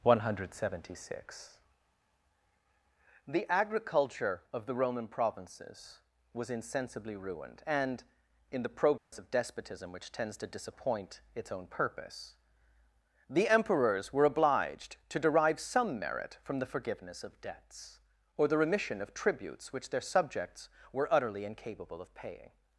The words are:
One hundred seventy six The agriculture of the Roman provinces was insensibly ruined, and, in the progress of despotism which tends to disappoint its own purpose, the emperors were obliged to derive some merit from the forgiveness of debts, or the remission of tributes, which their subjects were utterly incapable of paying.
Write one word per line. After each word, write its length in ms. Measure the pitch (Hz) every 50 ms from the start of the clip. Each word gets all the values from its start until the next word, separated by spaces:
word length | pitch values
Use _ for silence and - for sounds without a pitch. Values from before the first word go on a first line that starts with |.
| -
One 180 | 117 120 110
hundred 340 | 110 113 104 95 95 90 -
seventy 720 | - 110 98 92 85 80 - 92 - - - - - - -
six 320 | - - - - - _ _ _ _ _ _ _ _ _ _ _ _ _ _ _ _ _ _ _ _ _ _ _ _ _ _ _ _ _ _ _ - - _
The 180 | - 139 180 -
agriculture 920 | - 180 185 220 214 214 165 - - 170 151 143 120 - - 123 101 92 87 _ _
of 140 | - 120 104
the 80 | 135 127
Roman 340 | 120 131 127 123 120 117
provinces 920 | 104 - - 117 107 - - - - - - - - - - - - - - _ _ _ _ _ _ -
was 160 | 117 120 120
insensibly 680 | 123 113 110 - - 139 127 120 - 117 104 113 104
ruined, 460 | 98 95 95 87 78 69 60 58 - -
and, 360 | 156 151 143 135 131 127 117 - _ _ _ _ _ _ _ _ _
in 120 | - 127 120
the 120 | 120 -
progress 440 | - - 151 147 120 _ _ -
of 120 | - 92 _
despotism 640 | - 123 117 - - - 98 - 104 87 90 87
which 220 | 90 90 - - -
tends 240 | - 113 104 104
to 100 | - -
disappoint 720 | 95 - 101 - - - - - 135 117 104 95 - - - _ _ _
its 160 | 120 110 -
own 160 | 107 92 92
purpose, 680 | - - - 151 117 - - - 90 - - - - - _ _ _ _ _ _ _ _ _ _ _ _ _ _ _ _ _ _ -
the 200 | 127 160 214 208
emperors 640 | 220 226 214 - 196 147 123 113 101 98 98 - -
were 100 | 139 147
obliged 720 | 147 123 156 160 147 135 110 87 71 71 - - - - _ _ _
to 100 | - 165
derive 400 | 147 160 147 160 156 160 156 -
some 400 | - - - 254 240 208 139 107
merit 380 | 85 67 60 58 - - - - _
from 140 | - 139 135
the 120 | 127 -
forgiveness 500 | - 139 117 120 101 - 95 90 87 -
of 200 | - 98 - _
debts, 580 | - 101 82 - _ _ - - - - - _ _ _ _ _ _ _ _
or 100 | - 151
the 100 | 143 156
remission 440 | 156 156 156 190 202 - - 113 98
of 120 | 101 - _
tributes, 600 | - - 208 170 - 95 78 64 - - - -
which 160 | 127 - -
their 120 | - 127
subjects 680 | - - - 190 170 135 - 104 90 - _ - - - _ - - - -
were 200 | 127 143 - 170
utterly 300 | 147 127 113 101 101 101
incapable 560 | 101 107 - - 120 104 87 87 - 85 85
of 140 | 90 - _
paying. 380 | - - 110 85 - - - _ _ _ _ _